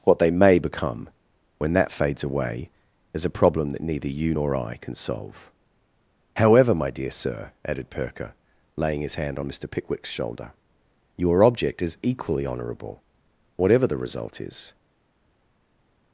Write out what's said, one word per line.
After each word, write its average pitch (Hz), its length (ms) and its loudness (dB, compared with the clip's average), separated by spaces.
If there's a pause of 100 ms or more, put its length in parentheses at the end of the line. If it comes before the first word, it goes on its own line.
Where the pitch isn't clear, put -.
What 87 140 6
they 85 140 2
may 92 260 6
become, 69 520 -4 (500)
when 78 140 -2
that 90 180 0
fades 71 320 -2
away, 65 480 -6 (420)
is 82 100 -4
a 85 160 -4
problem 80 320 4
that - 120 -6
neither 78 240 -4
you 76 260 -2
nor 73 240 0
I 58 220 -4
can - 180 -12
solve. - 560 -8 (880)
However, 113 360 8
my 71 200 0
dear 65 180 -4
Sir,' 55 400 -4 (160)
added 67 240 -6
Perker, 62 440 -8 (420)
laying 78 240 -2
his 73 160 -6
hand 71 240 -4
on 71 80 -6
Mister 71 200 -8
Pickwick's - 440 -8
shoulder, 58 420 -8 (640)
'your 87 260 4
object 113 380 4
is 85 220 -4
equally 98 420 -2
honourable, 58 600 -8 (520)
whatever 110 300 4
the 76 100 -2
result 60 420 -8
is. - 360 -10 (1400)